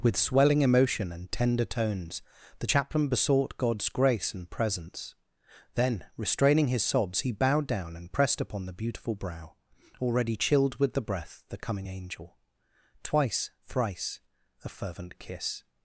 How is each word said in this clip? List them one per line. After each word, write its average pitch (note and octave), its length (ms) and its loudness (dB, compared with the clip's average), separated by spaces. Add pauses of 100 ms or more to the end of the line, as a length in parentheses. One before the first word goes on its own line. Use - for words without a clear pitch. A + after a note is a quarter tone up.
With A#2+ 160 2
swelling C#3+ 460 4
emotion B2 480 4
and F2 200 -8
tender A#2+ 340 2
tones G2+ 580 -4 (340)
the A2+ 100 -4
chaplain C#3+ 440 2
besought C3+ 480 2
God's A#2 320 0
grace B2+ 440 0
and F2+ 160 -10
presence; - 680 -4 (580)
then, A#2+ 320 0 (100)
restraining C#3+ 520 4
his B2 160 0
sobs, G2+ 360 0
he A#2+ 220 -2
bowed C#3 240 2
down E2+ 300 -4
and F2 160 -12
pressed - 280 2
upon G2+ 260 -4
the F#2 160 -8
beautiful A2+ 340 -4
brow, E2 400 -8 (440)
already A#2 360 0
chilled C#3 400 2
with C3+ 180 2
the B2 80 0
breath F#2 460 -6
the - 100 -8
coming G2 300 -4
angel, F#2 500 -10 (680)
twice, - 480 0 (120)
thrice, - 560 -4 (460)
a - 20 -8
fervent F2+ 500 -8
kiss. - 460 -10 (220)